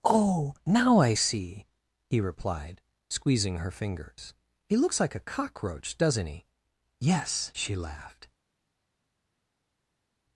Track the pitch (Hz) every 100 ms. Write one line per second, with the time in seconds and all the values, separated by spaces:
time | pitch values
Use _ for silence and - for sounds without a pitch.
0 | - 220 202 180 143 - - 226 247 226
1 | 123 107 - 110 90 101 - _ _ _
2 | _ 120 95 82 101 82 76 95 _ _
3 | _ - 151 123 101 90 87 - 104 85
4 | 71 - - _ _ _ _ 220 339 -
5 | 185 190 - - 277 - 98 78 - -
6 | 165 117 80 76 _ _ _ _ _ _
7 | 131 175 - - - - - 98 80 73
8 | 73 - - _ _ _ _ _ _ _
9 | _ _ _ _ _ _ _ _ _ _
10 | _ _ _